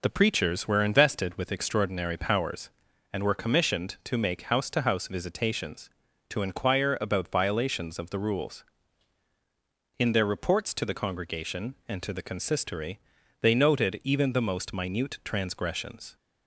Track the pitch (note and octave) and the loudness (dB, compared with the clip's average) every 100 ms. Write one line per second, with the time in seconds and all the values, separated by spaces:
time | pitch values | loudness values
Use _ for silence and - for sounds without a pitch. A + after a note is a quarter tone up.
0 | G#2+ - G#3 - F2 F2+ - G#2 G#2 G#2+ | -2 4 4 4 0 0 0 2 4 6
1 | D3 - F2+ - F2+ F#2+ - A2 G2 F2+ | 6 4 -4 -4 -4 -4 0 0 0 0
2 | F2 E2+ - G2+ E2 - - _ _ _ | -4 -2 0 2 0 -6 -12 _ _ _
3 | _ G2 G2+ G2+ A#2 C#3+ E3 F2 F#2 - | _ -2 0 0 2 2 2 -2 -4 -10
4 | - A#2+ G2+ F2+ - A#2+ - D#3+ A#2+ F#2+ | -4 -2 0 -2 0 0 2 0 0 0
5 | - F#2 F2 - A2+ G#2+ D#2 D2+ - _ | -2 -6 -6 -2 -2 -2 -8 -10 -18 _
6 | _ _ _ G#2+ F#2+ - C3 C3+ C#3 C#3 | _ _ _ -4 -4 0 2 2 0 -2
7 | G2+ G2+ E2+ F#2 G2 G#2+ C3 - E2 E2 | 0 0 2 0 2 0 -2 -4 -6 -6
8 | E2+ G2 G#2+ F#2+ A#1 - _ _ _ _ | -6 -4 -2 -2 -4 -10 _ _ _ _
9 | _ _ _ _ _ _ _ _ _ _ | _ _ _ _ _ _ _ _ _ _
10 | A#2+ A2+ G#2 G2+ - G3+ - - G#2 F#2 | 4 4 4 2 4 2 2 -4 -4 -2
11 | G2+ F#2 E2+ E2 D#2+ F#2 A2+ - - F#2+ | -4 -4 -6 -6 -6 -6 -6 -8 -8 -6
12 | - F#2 - F#2 - D3+ - E2+ D#2 G2 | -4 -6 -6 -8 -2 -2 -2 -6 -6 -8
13 | _ _ _ _ A2+ A#2 D3 C#3 G#2 - | _ _ _ _ 4 6 4 4 2 0
14 | C3+ C3+ C3+ B2 A2 F2+ - F#2+ F#2 G2+ | -2 2 2 2 0 0 -2 -4 -2 -2
15 | C3+ - - G#2 F#2 - F2 - - - | -4 -6 -4 -2 -2 -2 -4 -4 -8 -12
16 | - - _ _ | -16 -20 _ _